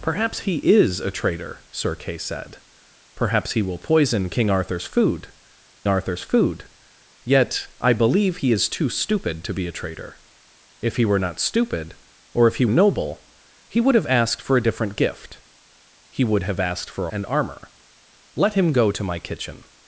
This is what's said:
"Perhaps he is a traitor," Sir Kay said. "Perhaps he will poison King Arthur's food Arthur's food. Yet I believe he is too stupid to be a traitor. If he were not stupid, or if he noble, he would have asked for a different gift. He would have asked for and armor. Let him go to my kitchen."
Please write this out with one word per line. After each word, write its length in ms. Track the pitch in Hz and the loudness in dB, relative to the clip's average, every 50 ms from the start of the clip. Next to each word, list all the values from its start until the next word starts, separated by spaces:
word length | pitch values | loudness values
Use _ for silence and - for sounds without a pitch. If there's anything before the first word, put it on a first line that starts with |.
"Perhaps 400 | - 165 151 185 226 226 - - | -2 -2 -2 -2 -4 -4 -4 -4
he 160 | - 196 180 | -4 -2 -2
is 420 | 147 - 165 208 220 160 101 90 95 | 2 4 6 6 6 6 4 0 -2
a 120 | - 101 | -4 -6
traitor," 500 | - - - 98 85 82 87 85 - - - _ | -4 -2 -2 -2 -2 -2 -8 -12 -14 -16 -18 _
Sir 260 | - - - - 82 | -12 -4 -2 -2 -4
Kay 220 | - - - 85 | -4 -6 -10 -8
said. 400 | 82 - - 80 73 - - - - _ _ _ _ _ _ _ _ _ _ _ | -8 -8 -8 -8 -8 -10 -12 -18 -20 _ _ _ _ _ _ _ _ _ _ _
"Perhaps 380 | - 120 101 113 110 - - | -4 -2 0 0 0 -2 0
he 100 | - 113 | -2 -2
will 160 | 101 92 90 | -2 -2 -4
poison 540 | 85 - - 156 160 147 120 120 101 92 90 | -6 -2 2 4 4 4 4 2 0 0 0
King 180 | - 127 113 104 | 0 0 2 2
Arthur's 380 | 98 95 92 - 92 85 - | 2 2 0 -2 -4 -6 -6
food 400 | - - 240 226 147 87 82 - - - _ _ _ _ _ _ _ _ _ _ | -2 0 2 2 2 0 -2 -8 -14 -20 _ _ _ _ _ _ _ _ _ _
Arthur's 380 | 101 95 95 - - 90 - - | 0 0 0 0 -2 -6 -6 -4
food. 400 | - - 240 180 101 78 - - - _ _ _ _ _ _ _ _ _ _ _ | 0 2 2 2 2 0 -4 -12 -20 _ _ _ _ _ _ _ _ _ _ _
Yet 440 | 120 135 135 127 - - - - - - - | 2 4 4 4 2 -2 -8 -8 -12 -12 -2
I 100 | - 123 | 0 0
believe 460 | 120 107 117 113 147 208 208 190 170 | 2 4 4 4 4 2 2 0 -2
he 160 | - - 127 | 0 2 2
is 180 | 113 98 - - | 2 2 0 -4
too 180 | - - 170 | -2 -2 -2
stupid 560 | 123 - - - - 214 202 - 87 82 82 85 | -2 -2 -4 -2 -2 -2 -2 -2 -4 -6 -6 -8
to 80 | - 98 | -6 -4
be 120 | 95 90 | -4 -4
a 60 | 85 | -6
traitor. 480 | 82 - - 80 82 - 92 - - - _ _ _ _ _ _ _ _ _ _ _ _ | -6 -8 -10 -10 -10 -10 -14 -16 -16 -20 _ _ _ _ _ _ _ _ _ _ _ _
If 160 | - - - | -4 -2 0
he 80 | - 117 | 0 2
were 140 | 101 101 98 | 2 2 2
not 200 | 95 87 82 - | 0 -2 -4 -4
stupid, 560 | - - - 226 240 233 - 85 78 82 - - _ _ _ _ _ _ _ | -6 -2 0 0 0 0 -4 -6 -6 -10 -14 -20 _ _ _ _ _ _ _
or 120 | 120 117 | 4 4
if 100 | 113 - | 4 4
he 80 | - 131 110 | 4 2 4
noble, 580 | 113 151 196 208 143 104 80 76 73 - _ _ _ _ _ _ _ _ _ | 6 6 4 4 4 0 -4 -4 -6 -10 _ _ _ _ _ _ _ _ _
he 140 | _ - 233 | _ -2 2
would 140 | 233 269 247 | 2 4 4
have 120 | 220 156 | 4 2
asked 340 | 123 127 123 117 113 - - | 2 2 2 2 0 -2 -6
for 160 | - - 135 | 0 2 2
a 40 | 127 | 4
different 340 | 107 113 - - 110 202 196 | 4 2 0 0 -4 -4 0
gift. 440 | - 143 85 69 - - - - - _ _ _ _ _ _ _ _ _ _ _ _ _ _ | 0 -2 -2 -2 -8 -18 -20 -20 -20 _ _ _ _ _ _ _ _ _ _ _ _ _ _
He 140 | - - 127 | -2 -2 0
would 200 | 110 107 101 90 | 2 2 0 0
have 160 | 101 95 90 | -2 -2 -2
asked 300 | 92 90 90 - - - | -2 -2 -4 -6 -10 -10
for 180 | - - 90 82 | -6 -6 -4 -4
and 140 | 104 101 101 | -4 -6 -4
armor. 460 | - 127 151 135 - - - - - _ _ _ _ _ _ _ _ _ _ _ _ _ | -2 -2 -2 -2 -4 -8 -14 -18 -20 _ _ _ _ _ _ _ _ _ _ _ _ _
Let 180 | 131 160 190 - | -2 -2 0 2
him 180 | 196 185 165 | 2 2 4
go 200 | 139 127 113 104 | 4 4 4 2
to 120 | 98 - 104 | 2 -2 -4
my 160 | 95 87 85 | -4 -4 -6
kitchen." 460 | - - 85 - - - 78 - - - _ _ _ | -6 -8 -8 -8 -8 -12 -12 -16 -20 -20 _ _ _